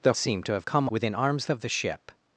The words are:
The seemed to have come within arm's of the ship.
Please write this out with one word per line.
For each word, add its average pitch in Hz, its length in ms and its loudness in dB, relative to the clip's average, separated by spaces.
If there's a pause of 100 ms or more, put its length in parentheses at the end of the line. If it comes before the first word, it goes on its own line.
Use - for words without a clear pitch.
The 131 100 6
seemed 104 340 -2
to 113 60 -2
have 98 160 -2
come 139 240 2
within 113 260 0
arm's 135 340 0
of 127 140 -2
the 117 80 -6
ship. - 420 -4 (240)